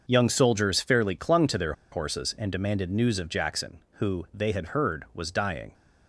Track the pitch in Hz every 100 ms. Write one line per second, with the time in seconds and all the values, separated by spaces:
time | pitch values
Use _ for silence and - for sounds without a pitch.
0 | - 123 120 - 127 107 104 90 - 123
1 | 101 87 - 170 143 107 80 71 _ 90
2 | 76 73 69 - 104 90 101 104 90 101
3 | 120 98 85 95 76 - - - _ -
4 | 104 92 - 101 107 98 82 147 131 76
5 | - - 85 104 101 71 55 - _ _